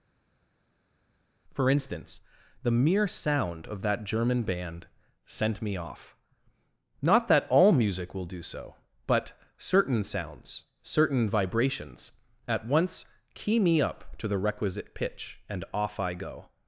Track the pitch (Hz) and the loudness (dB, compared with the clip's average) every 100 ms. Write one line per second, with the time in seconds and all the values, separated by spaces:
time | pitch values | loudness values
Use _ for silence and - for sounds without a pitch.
0 | _ _ _ _ _ _ _ _ _ _ | _ _ _ _ _ _ _ _ _ _
1 | _ _ _ _ - - 131 143 - 80 | _ _ _ _ -12 0 2 2 0 -8
2 | - - _ _ _ - 123 117 143 196 | -8 -14 _ _ _ -4 2 4 4 4
3 | 208 - 151 147 92 82 - 98 104 104 | 2 0 0 0 0 -4 -8 -4 -2 -2
4 | 104 110 120 123 101 90 87 85 - _ | -2 0 2 0 0 -2 -4 -8 -14 _
5 | _ _ - - 110 104 107 95 82 - | _ _ -10 -2 -2 -2 -4 -4 -6 -12
6 | - _ _ _ _ _ _ _ _ _ | -18 _ _ _ _ _ _ _ _ _
7 | 151 214 233 151 - 131 196 151 107 92 | 2 2 6 2 6 6 6 6 2 0
8 | 90 95 90 90 80 71 57 - _ _ | -6 -6 -6 -6 -8 -8 -12 -18 _ _
9 | - 117 - - _ _ - 185 139 117 | 0 0 0 -14 _ _ 2 2 4 0
10 | 98 95 78 71 - - _ _ - - | 0 -4 -6 -6 -6 -6 _ _ -2 2
11 | 160 135 110 107 95 113 135 - 76 60 | 2 2 2 2 0 2 0 -2 -10 -8
12 | - - _ _ - 113 113 147 180 - | -10 -10 _ _ -4 -4 0 0 2 -2
13 | - _ _ - - 233 180 160 104 - | -6 _ _ -6 0 2 4 4 2 -2
14 | - - 104 98 104 - 101 95 - - | -12 -6 -2 0 0 0 -4 -4 -10 -6
15 | 117 - - - - 98 90 101 104 - | -6 -6 -14 -14 -10 -8 -6 -4 -4 -2
16 | 92 90 80 67 - _ | -4 -4 -10 -12 -18 _